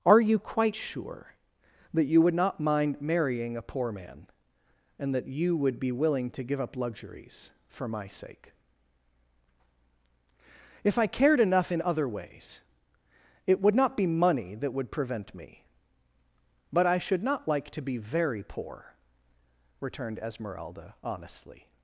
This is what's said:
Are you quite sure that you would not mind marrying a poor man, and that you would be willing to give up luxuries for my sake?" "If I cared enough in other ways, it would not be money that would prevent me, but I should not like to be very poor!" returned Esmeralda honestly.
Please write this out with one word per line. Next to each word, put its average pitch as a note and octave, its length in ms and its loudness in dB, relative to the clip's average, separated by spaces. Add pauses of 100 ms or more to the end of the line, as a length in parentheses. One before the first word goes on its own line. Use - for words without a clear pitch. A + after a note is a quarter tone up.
Are G#3+ 180 10
you G#3+ 180 4
quite A3 360 0
sure - 600 -10 (580)
that D#3+ 120 4
you D#3+ 160 8
would E3+ 120 6
not F3+ 260 0
mind D3+ 400 2
marrying C3+ 560 -2
a A#2 60 -6
poor B2 300 -4
man, F2 340 -12 (720)
and C#3 160 -2
that B2+ 140 -2
you E3 280 0
would C3+ 240 0
be B2+ 120 -2
willing C3 400 0
to C3+ 120 -8
give C3+ 160 -4
up B2+ 160 -6
luxuries - 760 -10 (180)
for - 180 -8
my G#2+ 200 -6
sake?" - 460 -14 (2250)
"If G3+ 140 2
I A#3 80 4
cared C#4 340 4
enough F#3 320 4
in E3 120 0
other D#3 260 0
ways, - 540 -10 (840)
it F#3 140 4
would G3 140 4
not C4 240 2
be G3 80 2
money E3 480 2
that A#2+ 180 -4
would B2+ 180 -4
prevent A#2+ 440 -4
me, - 320 -16 (1040)
but F3 140 4
I F3+ 120 2
should F3+ 240 0
not C4+ 240 -4
like D3 260 -2
to D3+ 100 -8
be B2+ 160 -4
very A#2 440 -2
poor!" - 520 -12 (880)
returned B2 360 -6
Esmeralda F2+ 880 -8
honestly. E2+ 600 -10 (180)